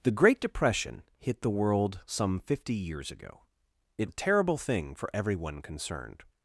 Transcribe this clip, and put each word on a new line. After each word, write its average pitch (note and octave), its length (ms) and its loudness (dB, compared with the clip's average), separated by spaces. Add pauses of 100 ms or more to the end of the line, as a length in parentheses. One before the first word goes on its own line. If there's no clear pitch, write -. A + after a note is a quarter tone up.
The B2+ 80 4
Great E3+ 280 6
Depression - 640 0 (160)
hit - 240 -4
the A#2 80 2
world G2+ 560 2
some F#2+ 320 0
fifty C#3 340 -4
years E2 380 -6
ago. - 300 -16 (580)
It - 100 -2
a - 60 -8
terrible F#3 480 0
thing D#2+ 340 -2
for - 180 -8
everyone E2 520 -2
concerned. C#2 600 -10 (220)